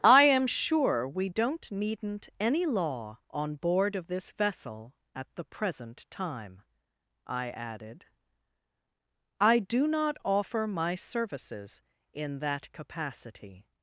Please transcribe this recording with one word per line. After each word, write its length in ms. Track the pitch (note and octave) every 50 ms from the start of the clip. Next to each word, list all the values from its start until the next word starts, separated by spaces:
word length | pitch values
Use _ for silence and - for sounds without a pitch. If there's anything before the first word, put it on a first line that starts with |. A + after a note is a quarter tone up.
| -
"I 200 | G#3+ B3+ C#4 C#4+
am 240 | D4 C4+ C4 C4
sure 600 | B3 - - - - D#4 D#4+ C#4+ G#3 C3+ A#2 B2
we 220 | C3+ D3+ F#3 F#3+
don't 420 | F#3+ F3+ A3 A3+ B3+ D#4+ E4 - -
needn't 580 | G3+ G3 G#3 G#3+ A3 - - G#3 G#3 G3+ - - _ _
any 260 | G#3 A3+ C4+ E4+ F4+
law 540 | D#4+ B3 G3 E3+ D#3 C3+ A#2+ A2 G#2+ A2 - _ _
on 260 | - D3 D3+ D3+ D3+
board 400 | C#3+ - E3+ F3 F#3 G3 G3+ G3
of 100 | F#3+ E3
this 240 | E3+ F3+ F#3 - -
vessel 640 | - - G#3 G#3 G3 - - B2+ A2 A2 A2+ B2 _ _ _ _ _
at 200 | C#3 - _ _
the 80 | -
present 640 | E3 _ - - G#3+ F#3+ - - A#2+ A2+ A#2+ - - _
time," 540 | - - F#3+ E3 C#3 A#2 G#2+ F#2+ F#2 F#2+ _ _ _ _ _ _ _ _ _ _ _ _ _
I 240 | - B2 B2 B2+ B2
added. 540 | - A2+ A#2 A#2 A2+ G#2+ A2+ A2 A#2+ F3 - _ _ _ _ _ _ _ _ _ _ _ _ _ _ _ _ _ _ _ _ _ _ _ _ _ _ _
"I 180 | G3+ A3 A#3 A#3+
do 280 | G3 _ A#3 B3 C#4+
not 300 | D#4 D#4 D#4 D#4 D4+ D4 - -
offer 420 | G3+ G3 G3+ G3 - - A3 A3
my 280 | G#3+ G3 E3+ D#3+ E3+ F#3
services 880 | F3+ - - - A#3 A#3 G#3 D3+ C3 - - A#2 G#2 G2+ G2+ - - _ _ _ _ _ _
in 260 | _ C#3+ D3+ C#3+ C#3+ C3+
that 320 | D3 D3 C#3+ C#3+ - -
capacity. 960 | - - D3 _ - E3 D#3 C#3 - - - A#2 - - - G2 F#2+ F#2+ - _ _ _